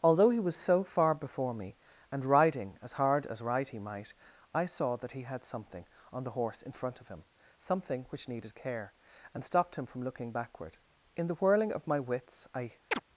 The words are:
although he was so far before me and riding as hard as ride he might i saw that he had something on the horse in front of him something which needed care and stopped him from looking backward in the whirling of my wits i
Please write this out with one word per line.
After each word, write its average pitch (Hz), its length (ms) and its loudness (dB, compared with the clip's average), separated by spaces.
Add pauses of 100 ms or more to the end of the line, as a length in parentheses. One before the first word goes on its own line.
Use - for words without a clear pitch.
although 170 280 8
he 233 80 2
was 180 160 0
so 185 280 4
far 160 300 4
before 131 400 -4
me 101 220 -8 (360)
and 139 140 -4
riding 135 560 4
as 104 120 -12
hard 139 340 2
as 110 140 -6
ride 123 280 0
he 113 100 -8
might 104 360 -10 (380)
i 165 120 0
saw 135 320 0
that 120 140 -8
he 131 120 -10
had 127 200 -8
something 101 440 -8 (240)
on 127 120 -6
the 127 80 -6
horse 110 320 -2
in 131 80 -10
front 127 300 -6
of - 80 -20
him 82 140 -14 (340)
something 147 500 -4
which - 200 -10
needed 113 260 -8
care 117 400 -8 (400)
and 131 100 -8
stopped - 320 0
him 139 80 -6
from 127 180 -10
looking 123 300 -6
backward 110 460 -8 (400)
in 170 80 0
the 170 80 -2
whirling 208 360 4
of - 160 -4
my 147 140 2
wits 123 540 -4
i 123 220 -6 (420)